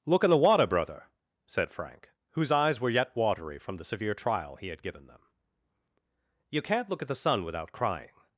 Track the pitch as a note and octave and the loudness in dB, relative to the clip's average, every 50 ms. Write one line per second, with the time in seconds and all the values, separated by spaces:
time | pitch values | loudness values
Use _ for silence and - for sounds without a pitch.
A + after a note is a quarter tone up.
0 | _ D3 F3 F#3 - F#3 E3+ D3 C#3+ G3 A3 - B2 E2+ F#2 F2 D#2+ - D2+ - | _ 2 4 4 6 6 6 6 8 6 6 6 4 4 2 0 0 -2 -8 -16
1 | - _ _ _ _ _ _ _ _ - - - E2+ - - - E2 C2+ A#1+ - | -18 _ _ _ _ _ _ _ _ -6 -2 -2 -2 -2 -4 -10 -10 -10 -12 -20
2 | - _ _ _ _ _ _ D#3+ D#3+ C#3 D3+ C#3+ D3 D#3 D3+ G#2+ B2 B2 A2+ B2 | -20 _ _ _ _ _ _ -4 0 2 2 2 2 2 0 0 -2 0 2 0
3 | C3 - _ A#2+ A2+ G#2+ F#2+ E2 E2 D#2 D2 C#2+ - - F#2+ E2 E2 - A#2 F#2+ | 0 0 _ 0 0 0 0 -2 -6 -12 -12 -10 -10 -10 -10 -10 -6 -8 -6 -4
4 | G#2+ G#2+ G#2 - - A#2+ A2 F#2 D#2+ C#2+ C#2 - G2 F#2 D#2+ - - F#2 D#2+ D2 | -4 -4 -4 -2 -2 -2 -2 -2 -4 -10 -14 -12 -12 -12 -12 -8 -10 -10 -10 -10
5 | C#2 B1 - - _ _ _ _ _ _ _ _ _ _ _ _ _ _ _ _ | -20 -20 -20 -20 _ _ _ _ _ _ _ _ _ _ _ _ _ _ _ _
6 | _ _ _ _ _ _ _ _ _ _ - D3+ C#3+ - G3+ A#3+ A#3+ G3 F#3+ D3 | _ _ _ _ _ _ _ _ _ _ -6 -6 -2 0 -2 -2 -2 -4 -6 -6
7 | D3+ B2+ C3+ - - D#3+ C3+ G#2 F2 E2 D#2+ E2 D#2+ - - - A#2+ G#2+ F2+ D2 | -4 -6 -6 -2 0 0 0 0 -2 -4 -6 -6 -8 -8 -6 -4 -2 -2 -2 -4
8 | - - _ _ _ _ _ | -8 -16 _ _ _ _ _